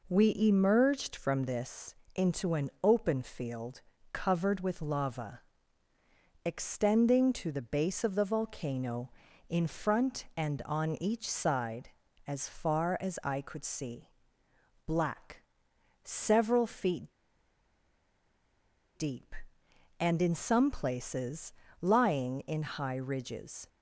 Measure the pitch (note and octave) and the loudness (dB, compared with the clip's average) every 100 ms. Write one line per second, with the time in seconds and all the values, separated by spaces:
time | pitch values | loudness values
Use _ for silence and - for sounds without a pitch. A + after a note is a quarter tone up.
0 | - F3+ G#3+ - G#3+ G3 F#3+ A3 C4+ C#4 | 2 4 4 6 4 6 6 6 4 2
1 | - - - C3+ C3 A#2+ B2 - - - | -6 -6 -2 0 0 -4 -6 -12 -18 -20
2 | - - F#3 - F3 D#3+ C#3 _ G3+ A#3 | -10 0 0 2 0 0 -2 _ 4 4
3 | - C3+ - - A#2+ A#2 A#2+ - - _ | 4 -2 -4 -8 -8 -6 -8 -12 -20 _
4 | - - - F3+ G3 G3 F#3 - D3+ C#3+ | -12 -4 0 2 2 0 -2 -4 -2 -2
5 | C#3 B2 G#2+ A#2+ _ _ _ _ _ _ | -2 -4 -10 -12 _ _ _ _ _ _
6 | _ _ _ _ E3+ - - - G#3 A3 | _ _ _ _ -6 -6 -10 2 4 6
7 | A#3 B3+ C4 B3 E3+ C#3 A#2+ D3 E3 - | 6 6 4 2 -4 -4 -2 0 0 0
8 | A3 F#3+ G3 A3 A3 - D3+ C3 B2+ A#2 | -2 0 0 0 -2 -6 -4 -2 -2 -4
9 | B2+ - - - - E3+ E3+ - G#3+ G#3+ | -8 -14 -20 -20 -4 0 0 -2 0 2
10 | C4 - - - D3+ C#3 - D#3 D#3+ D#3 | 0 -4 -10 -4 -4 -4 -4 -2 -2 -2
11 | F#3+ A3+ - - E3 C3+ A#2 A2+ - _ | -4 -4 -6 -2 0 0 -2 -6 -12 _
12 | _ _ - C#3+ - - D#3+ D#3 E3+ F#3 | _ _ -8 -6 -8 -4 0 0 0 -2
13 | F#3+ - C#3 C#3 - D3 - - B2+ A#2 | -4 -4 -4 -4 -6 -10 -10 -8 -8 -10
14 | - _ _ _ _ _ _ _ - D#3+ | -16 _ _ _ _ _ _ _ -2 0
15 | D3+ - - - _ _ _ _ _ _ | 0 -4 -16 -20 _ _ _ _ _ _
16 | - - - A3 A3 A#3+ A3+ - F#3 F3 | -14 -8 4 4 6 2 2 -2 -2 -2
17 | D3+ _ _ _ _ _ _ _ _ _ | -6 _ _ _ _ _ _ _ _ _
18 | _ _ _ _ _ _ _ _ _ _ | _ _ _ _ _ _ _ _ _ _
19 | D3+ B2 - - - _ _ _ _ _ | -4 -4 -10 -12 -12 _ _ _ _ _
20 | E3+ E3 F3 E3 - A#3 C#4 - C3+ B2 | 0 2 2 0 2 4 4 2 -4 -4
21 | - C3 B2 D#3 - - - - F3 A3+ | -6 -6 -4 -8 -14 -18 -20 -6 2 4
22 | A#3 C#3+ B2+ C3 - D#3 D3+ - C3+ C3 | 4 2 -2 -4 -4 -4 -4 -6 -4 -4
23 | C3 C3+ A#2+ A2+ - - - _ | -4 -4 -6 -10 -12 -16 -18 _